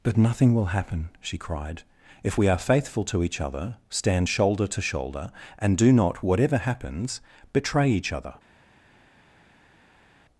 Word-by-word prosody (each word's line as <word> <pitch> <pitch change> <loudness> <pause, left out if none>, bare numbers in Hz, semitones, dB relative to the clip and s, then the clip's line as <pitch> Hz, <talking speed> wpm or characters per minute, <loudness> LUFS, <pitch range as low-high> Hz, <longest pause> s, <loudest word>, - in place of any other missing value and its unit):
"But 120 -2 -1
nothing 115 +2 +5
will 105 -3 0
happen," 85 -3 -5
she - - -6
cried, 75 +3 -9 0.4
"if - - -2
we 100 - +4
are 95 -2 +4
faithful 130 +1 +1
to 95 -2 -2
each 85 0 -3
other, 75 - -6
stand 90 -5 +1
shoulder 100 +1 +2
to - - -4
shoulder, 70 +2 -5 0.3
and 100 -2 +2
do 120 +5 +7
not 110 -9 +3
whatever 130 +10 +3
happens, 120 - -5 0.3
betray 140 0 +2
each 95 -7 0
other. - - -8
105 Hz, 145 wpm, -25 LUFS, 90-120 Hz, 0.4 s, do